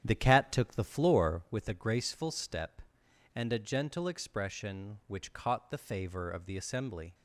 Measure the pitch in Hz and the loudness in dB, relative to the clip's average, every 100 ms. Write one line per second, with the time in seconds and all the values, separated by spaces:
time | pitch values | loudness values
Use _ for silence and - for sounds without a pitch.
0 | 113 107 131 135 - - 120 - 104 - | 0 2 8 8 8 0 0 -2 -4 2
1 | 170 139 80 85 - 107 - 95 110 117 | 6 6 6 2 -4 -4 -4 -4 0 0
2 | - - 160 - - 82 80 - - _ | -2 -4 -6 -6 -6 -6 -6 -10 -20 _
3 | _ _ _ 117 117 117 107 135 143 175 | _ _ _ -6 -2 -2 0 -2 -2 -4
4 | 175 165 - 107 98 - 104 98 101 104 | -4 -6 -6 -4 -4 -4 -8 -8 -10 -14
5 | - 98 - - 120 120 - 143 - 101 | -8 -8 -8 -6 -2 -2 -4 -10 -6 -6
6 | 92 92 87 87 90 95 - 127 131 82 | -4 -6 -6 -6 -6 -8 -6 -6 -6 -8
7 | 82 - | -12 -14